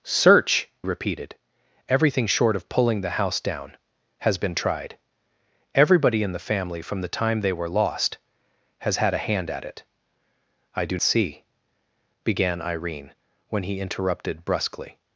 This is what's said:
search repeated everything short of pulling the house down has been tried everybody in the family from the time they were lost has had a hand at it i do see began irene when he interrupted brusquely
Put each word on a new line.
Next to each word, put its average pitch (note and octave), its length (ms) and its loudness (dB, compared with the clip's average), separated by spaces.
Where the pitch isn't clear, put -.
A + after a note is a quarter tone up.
search - 640 4
repeated F2 540 -4
everything C3+ 400 2
short A2 280 2
of - 140 -6
pulling A#2 320 2
the F2+ 100 -2
house F#2+ 280 -2
down C#2+ 380 -8
has G2+ 180 2
been F2+ 180 -2
tried D2+ 400 -4
everybody C#3 480 6
in F#2+ 80 -2
the E2+ 80 -4
family F2+ 420 -4
from F#2+ 200 -6
the F2+ 60 -4
time A2+ 340 -2
they F#2+ 120 2
were E2+ 160 -4
lost F#2 480 -2
has G2 180 -2
had G2+ 160 2
a E2 60 -2
hand F#2 300 -4
at C#2+ 140 -8
it - 200 -14
i F2+ 100 -2
do F2+ 160 -2
see F#2+ 440 0
began F#2 360 0
irene D#2+ 520 -6
when G#2 140 -2
he F#2+ 180 -4
interrupted F2+ 640 -4
brusquely - 540 -4